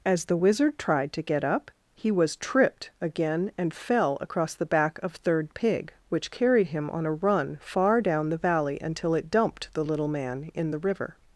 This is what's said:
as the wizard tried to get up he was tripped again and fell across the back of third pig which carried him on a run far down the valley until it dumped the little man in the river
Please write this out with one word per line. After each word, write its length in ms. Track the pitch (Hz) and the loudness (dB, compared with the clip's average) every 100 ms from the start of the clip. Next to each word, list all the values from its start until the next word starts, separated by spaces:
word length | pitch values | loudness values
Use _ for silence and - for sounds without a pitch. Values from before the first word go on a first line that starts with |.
as 220 | 196 180 | 2 0
the 120 | - 175 | 2 4
wizard 420 | 185 214 294 - | 4 4 2 0
tried 340 | - 151 147 | 0 0 0
to 80 | - | -6
get 220 | 156 147 | -2 0
up 280 | 139 226 - _ _ | 0 -2 -4 _ _
he 180 | _ 220 | _ 0
was 260 | 190 160 - | 2 2 0
tripped 540 | - 262 233 _ - _ | 0 4 4 _ -20 _
again 500 | 170 160 156 160 196 - | -6 -2 -2 0 -4 -2
and 160 | 170 | -4
fell 440 | - - 240 156 139 | -6 -2 2 2 -2
across 320 | - 180 160 | -4 -2 -2
the 120 | - 160 | -4 0
back 320 | 160 151 - | 2 2 -2
of 120 | 180 - | -10 -4
third 380 | - 165 156 | 0 0 -2
pig 380 | - 226 165 156 _ _ | -2 0 0 -6 _ _
which 240 | 165 - | -4 -4
carried 360 | - 247 247 175 | 0 4 4 2
him 220 | 151 151 | -2 -4
on 140 | 165 156 | -2 -2
a 60 | |
run 460 | 156 196 196 139 147 | 0 2 2 0 -8
far 380 | - 190 190 233 | -4 0 2 4
down 300 | 196 156 156 | 2 0 0
the 80 | 165 | 0
valley 420 | 180 165 143 143 | 0 2 0 -4
until 340 | 160 160 170 | -6 -4 0
it 160 | 160 160 | -2 2
dumped 380 | 220 220 - - | 2 2 -4 -8
the 100 | - | -6
little 240 | 156 151 151 | -4 -2 -2
man 460 | 147 131 131 156 | -2 -4 -8 -8
in 160 | - 160 | -4 -4
the 80 | 151 | -2
river 400 | 190 190 - - _ | -2 -4 -8 -12 _